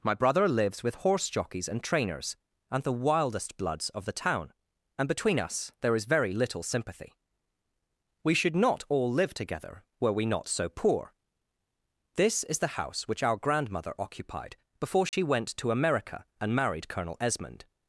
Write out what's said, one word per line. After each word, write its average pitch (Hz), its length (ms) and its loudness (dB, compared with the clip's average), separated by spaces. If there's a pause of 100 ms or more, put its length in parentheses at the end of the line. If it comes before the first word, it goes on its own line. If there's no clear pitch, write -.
My 104 120 2
brother 139 320 4
lives 110 340 2
with - 220 -4
horse 190 260 2
jockeys 92 380 -4
and 110 160 -4
trainers, 98 520 -2 (360)
and 127 120 -2
the 127 160 0
wildest 135 580 0
bloods 80 320 -2
of 98 160 -6
the - 140 -6
town, 120 320 -2 (460)
and 139 100 0
between 165 320 2
us - 420 -6
there 117 140 4
is 104 100 0
very 123 280 2
little 110 300 -2
sympathy. - 500 -6 (1120)
We 160 100 4
should 160 220 2
not - 320 2
all 127 240 2
live 175 220 2
together, - 500 -8 (160)
were 110 140 4
we 110 120 2
not 107 220 0
so 87 220 -2
poor. - 440 0 (1000)
This 208 300 2
is - 140 -2
the - 160 -2
house - 320 -4
which 110 160 -2
our 117 120 4
grandmother 113 640 -2
occupied - 560 -8 (240)
before 185 260 2
she 185 180 0
went 123 340 0
to 117 140 0
America 131 540 0 (140)
and 110 160 0
married 101 320 -2
Colonel 85 320 -6
Esmond. 101 460 -4 (220)